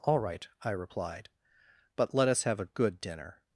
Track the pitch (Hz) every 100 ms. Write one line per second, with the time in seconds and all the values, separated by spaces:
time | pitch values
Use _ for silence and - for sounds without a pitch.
0 | - 151 104 85 - _ 120 98 90 -
1 | 87 80 - _ _ _ _ _ _ -
2 | 120 135 131 123 120 101 92 - 113 90
3 | 95 80 71 - _